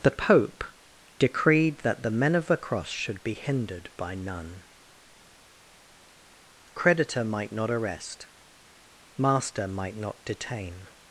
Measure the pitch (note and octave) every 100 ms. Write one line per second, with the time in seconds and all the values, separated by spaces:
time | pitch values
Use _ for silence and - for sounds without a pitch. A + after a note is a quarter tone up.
0 | C3+ - - F3+ G2+ - - - - -
1 | - - C3 - E3 D#3 D#3+ D3 A#2+ -
2 | A#2 A2+ C#3+ E3+ D#3 E3+ - A2 D#2 -
3 | - G2 A#2 G#2+ - C3+ G#2+ F2+ - -
4 | F2+ F#2+ F#2+ F2+ E2 F#2 - - - -
5 | - - - - - - - - - -
6 | - - - - - - - - F3 E3
7 | D3 B2+ A2 G#2+ G#2 G#2+ A2 A#2 A2 E2
8 | - - - - - - - - - -
9 | - - C3+ C3+ - - G2 F#2+ F#2+ G#2+
10 | G#2 - - G#2+ - A#2 F#2+ F2+ F#2+ -
11 | -